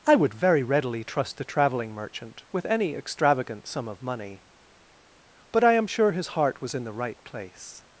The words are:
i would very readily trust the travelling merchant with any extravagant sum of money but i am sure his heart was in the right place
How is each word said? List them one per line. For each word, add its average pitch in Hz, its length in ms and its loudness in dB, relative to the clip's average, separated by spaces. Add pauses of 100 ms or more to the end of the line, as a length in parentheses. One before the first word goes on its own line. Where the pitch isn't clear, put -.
i 302 80 10
would 170 180 4
very 151 300 4
readily 123 400 0
trust - 340 -4
the 135 80 -8
travelling 127 480 0
merchant 107 580 -12
with 180 140 -4
any 185 300 -2
extravagant 131 720 0
sum 123 200 -6
of 101 140 -12
money 113 420 -8 (1080)
but 226 120 4
i 233 100 8
am 226 120 4
sure 214 260 2
his 175 160 -4
heart 143 340 0
was 127 120 -6
in 127 100 -4
the 113 100 -10
right 117 300 -8
place - 600 -14 (160)